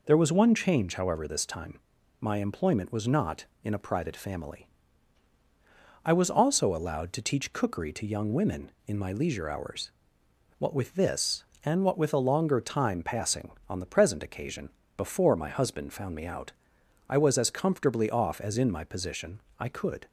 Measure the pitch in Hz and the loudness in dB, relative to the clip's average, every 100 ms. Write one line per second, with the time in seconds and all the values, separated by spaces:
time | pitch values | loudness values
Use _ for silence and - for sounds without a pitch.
0 | - 156 156 170 233 214 - 151 90 - | 6 6 6 6 6 6 4 2 2 -2
1 | 92 80 76 76 - 87 82 - _ _ | -2 0 -2 -4 -6 -8 -10 -14 _ _
2 | _ _ 110 104 101 - 185 120 - 113 | _ _ -2 0 -2 0 2 2 0 -4
3 | 107 147 85 78 - _ 107 104 - 95 | 0 0 0 -6 -12 _ -6 -6 -2 -2
4 | 82 78 101 92 73 76 - _ _ _ | -2 -8 -8 -8 -8 -14 -20 _ _ _
5 | _ _ _ _ _ _ _ - - - | _ _ _ _ _ _ _ -20 -20 -6
6 | - 170 180 202 262 269 110 82 85 78 | 2 2 4 4 4 4 2 0 -4 -4
7 | 90 - - 139 - - - - 78 - | -6 -6 -2 -2 -2 -2 -2 -2 -6 -6
8 | 104 104 104 127 208 76 69 _ - 104 | -6 -2 0 0 0 -2 -10 _ -6 -4
9 | 95 101 165 110 78 73 - - - _ | -4 -2 -2 -2 -4 -6 -8 -10 -14 _
10 | _ _ _ _ _ _ 151 143 113 190 | _ _ _ _ _ _ -2 -2 -2 0
11 | 185 - - - _ - 147 175 190 - | 0 0 -4 -4 _ -8 -2 0 0 0
12 | 151 147 127 147 165 123 - 147 123 87 | 0 2 2 2 2 0 0 0 0 0
13 | 80 113 - - - - - 92 90 - | -4 -4 -2 -4 -6 -18 -8 -6 0 4
14 | 208 87 - - 71 - - _ _ - | 4 4 -8 -10 -10 -10 -12 _ _ -8
15 | - - 175 92 78 - 127 - 71 - | -6 4 4 4 0 -2 -2 -2 -10 -8
16 | 98 78 85 82 - _ _ _ _ _ | -8 -6 -8 -8 -12 _ _ _ _ _
17 | - 139 147 127 117 - 190 185 139 117 | -2 2 4 4 0 0 0 2 0 2
18 | 110 117 95 - 104 107 127 80 78 95 | 0 2 0 -2 -4 0 0 0 -8 -8
19 | 87 - 80 101 _ - 123 - 180 65 | -6 -8 -10 -14 _ -10 -8 -4 -4 -6
20 | - | -10